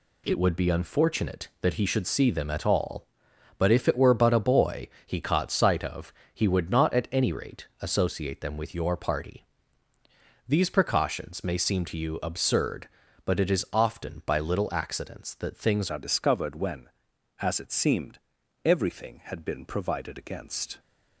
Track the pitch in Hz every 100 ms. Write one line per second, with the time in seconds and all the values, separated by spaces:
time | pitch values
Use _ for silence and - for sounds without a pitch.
0 | _ _ - 95 92 85 90 85 87 -
1 | 165 - 69 - - _ 92 80 98 110
2 | 92 - 131 80 73 76 104 92 - -
3 | _ _ _ _ _ _ 98 123 - 123
4 | 131 113 117 117 107 131 80 64 - -
5 | _ 90 - 78 64 - 107 87 76 73
6 | - _ _ - 104 92 85 120 151 123
7 | - 131 120 67 - - - _ - -
8 | 90 - 71 71 73 73 76 85 85 87
9 | - 71 73 - _ _ _ _ _ _
10 | _ _ _ _ - 151 185 - 180 82
11 | 78 - - - 90 87 - 95 85 80
12 | 80 78 80 82 - 110 65 50 - _
13 | _ _ - 92 92 95 - 110 113 -
14 | 62 - - 76 78 90 104 85 - -
15 | - - - - 85 - 117 104 95 76
16 | - - 143 113 76 76 92 69 62 _
17 | _ _ _ _ 92 - - - 156 104
18 | 64 - _ _ _ _ 151 170 95 -
19 | 60 58 - 87 80 67 65 104 92 73
20 | 67 - - 92 53 - - - _ _
21 | _ _